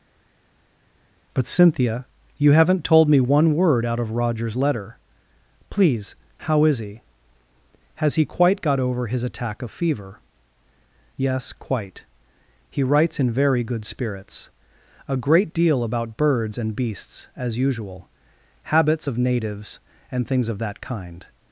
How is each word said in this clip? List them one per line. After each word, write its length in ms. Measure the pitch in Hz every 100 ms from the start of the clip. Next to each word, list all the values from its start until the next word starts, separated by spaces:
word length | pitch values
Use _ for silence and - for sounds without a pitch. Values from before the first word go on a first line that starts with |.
| _ _ _ _ _ _ _ _ _ _ _ _ _
But, 140 | - -
Cynthia, 600 | - 180 - 123 117 - _ _ _
you 140 | 143
haven't 320 | 151 160 185
told 240 | - 160 151
me 120 | 143
one 340 | 123 143 160
word 300 | 151 185 123
out 160 | 117 117
of 120 | 113
Roger's 440 | 113 120 113 113 110
letter. 420 | 139 120 101 - _ _ _ _ _ _ _
Please, 480 | - 185 117 101 - _ _
how 260 | - 156
is 140 | 156 127
he? 240 | 104 107 _ _ _ _ _ _ _ _ _ -
Has 200 | 156 160
he 80 |
quite 360 | 147 - 175 190
got 200 | 156 139
over 260 | 127 123 117
his 160 | 123
attack 400 | 120 - 120 104
of 80 | 120
fever?" 500 | - 170 117 98 101 _ _ _ _ _ _ _ _ _ -
"Yes, 360 | 131 131 -
quite. 520 | - - 127 98 - _ _ _ _ _ _ _
He 140 | -
writes 380 | 131 147 165 -
in 100 | 123
very 320 | 113 143 123
good 220 | 117 117
spirits. 640 | 107 - 117 98 98 - - _ _ _ _ _ -
A 100 | 135
great 380 | 131 165 170
deal 300 | 160 170 135
about 320 | 117 120 117 110
birds 420 | 151 127 110 107
and 160 | 110
beasts, 540 | 107 120 101 - - - -
as 220 | 123 113
usual, 500 | 135 117 101 92 - _ _ _ _ _
habits 440 | - 156 151 156 -
of 120 | 120
natives, 640 | 127 123 107 104 107 - _ _ _
and 160 | 127 120
things 220 | 131 117
of 100 | 101
that 200 | 107 101
kind. 460 | - 113 87 85 - _ _